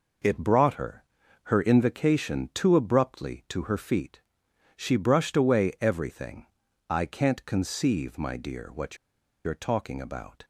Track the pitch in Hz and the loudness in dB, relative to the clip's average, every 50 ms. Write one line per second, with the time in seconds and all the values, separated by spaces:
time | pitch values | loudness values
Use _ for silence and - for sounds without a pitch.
0 | _ _ _ _ - 104 95 - 82 104 107 123 143 143 - - 67 57 - - | _ _ _ _ 0 0 0 0 2 4 4 6 4 4 2 -4 -10 -10 -10 -18
1 | _ _ _ _ _ _ _ _ _ - 113 104 - 110 120 123 117 123 - - | _ _ _ _ _ _ _ _ _ 0 0 2 4 6 6 6 6 4 -2 0
2 | - 151 156 143 - - 76 67 65 - _ - - 190 175 160 120 95 117 131 | 0 2 2 2 -2 -4 -6 -6 -6 -8 _ 0 2 4 4 4 4 4 2 2
3 | 127 - - - - 65 60 60 _ _ - 95 80 - 107 95 - - 127 95 | 2 0 -6 -12 -10 -10 -10 -12 _ _ -8 -6 -4 -4 -4 -4 -2 -2 -2 -2
4 | 67 - - _ _ _ _ _ _ _ _ _ _ _ _ - - - 135 110 | -2 -6 -16 _ _ _ _ _ _ _ _ _ _ _ _ -14 -2 0 0 0
5 | 87 120 135 165 160 - - 156 131 127 127 110 98 92 - _ 117 113 95 82 | 2 2 2 2 2 0 0 2 2 4 4 4 2 0 -2 _ 0 0 0 0
6 | 76 65 - - 67 58 - - - _ _ _ _ _ _ _ _ _ 82 82 | -6 -8 -8 -10 -12 -12 -12 -16 -20 _ _ _ _ _ _ _ _ _ -2 -2
7 | 87 - - - 139 139 127 - _ - 110 95 92 - - - - 139 113 80 | -2 -4 -4 -2 0 0 0 -2 _ -4 -2 -2 -2 -2 -4 -2 0 0 0 0
8 | 67 62 - - 76 65 64 64 - 73 64 60 52 - 64 73 73 - - - | -4 -6 -8 -8 -6 -6 -6 -8 -8 -10 -10 -10 -12 -12 -8 -8 -8 -8 -10 -20
9 | _ _ _ _ _ _ _ _ _ 82 76 _ - - 120 107 - - 65 67 | _ _ _ _ _ _ _ _ _ -6 -6 _ -4 -4 -4 -2 -4 -6 -10 -10
10 | 64 58 67 62 52 50 _ _ - | -10 -10 -10 -12 -12 -14 _ _ -20